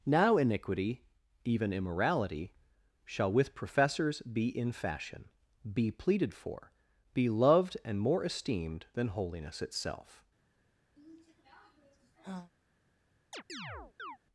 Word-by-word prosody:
Now 185 +11 +7
iniquity, 105 -2 0 0.4
even 115 -3 +1
immorality, 95 -2 -1 0.5
shall 95 - -1
with 135 +4 +3
professors 145 +2 +1
be 115 0 -2
in 120 -1 -3
fashion, - - -7 0.4
be 110 0 +1
pleaded 185 - +1
for, - - -12 0.4
be 125 -2 +3
loved 150 +12 +6
and 105 -3 -3
more 145 - +2
esteemed 80 - -4
than 120 0 -1
holiness 85 -7 -7
itself. - - -7
120 Hz, 90 wpm, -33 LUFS, 100-140 Hz, 0.5 s, Now